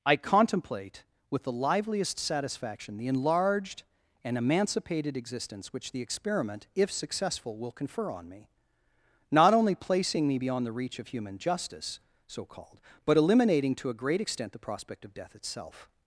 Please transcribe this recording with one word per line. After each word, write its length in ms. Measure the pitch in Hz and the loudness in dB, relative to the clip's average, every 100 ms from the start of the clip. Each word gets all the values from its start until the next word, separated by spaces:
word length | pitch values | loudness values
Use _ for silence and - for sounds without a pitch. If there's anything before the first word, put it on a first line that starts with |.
I 120 | 143 | 4
contemplate 880 | 147 - 196 226 190 - 107 98 - _ _ _ | 2 6 6 6 2 -2 -10 -10 -16 _ _ _
with 140 | 139 | -4
the 80 | - | -2
liveliest 640 | 120 139 185 214 208 180 - | -2 2 2 2 -2 -2 -4
satisfaction 800 | - 151 139 - 117 104 - 104 | -2 -2 -2 -6 -8 -8 -10 -6
the 100 | 123 | -2
enlarged 760 | 131 143 170 190 202 190 - _ _ _ _ | 0 2 4 4 0 -4 -14 _ _ _ _
and 140 | 120 120 | -4 0
emancipated 800 | 120 170 208 - - 160 147 131 | 2 2 2 -2 -4 -4 -2 -6
existence 560 | 120 120 - 101 - | -8 -10 -10 -12 -10
which 180 | 127 - | -10 -8
the 80 | 127 | -8
experiment, 680 | 117 - 208 208 110 104 - | -8 -6 -2 -2 -2 -6 -8
if 160 | - 196 | 0 0
successful, 680 | - 151 - 190 - 120 110 | 0 -6 -4 -4 -4 -8 -8
will 140 | 120 | -8
confer 380 | - 139 - 202 | -6 -6 -4 -6
on 200 | 92 85 | -8 -12
me; 180 | 98 107 _ _ _ _ _ _ _ _ | -18 -20 _ _ _ _ _ _ _ _
not 240 | 151 175 | 6 8
only 220 | 226 220 180 | 8 4 0
placing 500 | - 185 190 - 147 | 0 0 2 0 2
me 120 | 131 | 2
beyond 320 | 127 127 120 | 0 -2 -2
the 40 | |
reach 280 | 113 127 - | -4 -6 -8
of 80 | 110 | -8
human 320 | 117 101 98 | -8 -8 -6
justice 580 | 165 175 - 82 - - _ _ _ | -2 -2 -4 -10 -12 -12 _ _ _
(so 180 | - 95 | -12 -12
called), 340 | - - - - - - | -14 -18 -20 -20 -6 4
but 120 | 151 | 6
eliminating 560 | 156 240 233 151 135 | 8 6 6 4 2
to 160 | 127 131 | -2 -4
a 40 | |
great 280 | 113 131 180 | -4 -2 -2
extent 300 | 220 - 107 | -2 -6 -8
the 100 | 110 | -10
prospect 420 | - 101 - 104 | -10 -10 -10 -14
of 120 | 101 98 | -14 -14
death 180 | 90 | -16
itself. 560 | 104 - 120 80 - - _ | -14 -12 -12 -14 -18 -20 _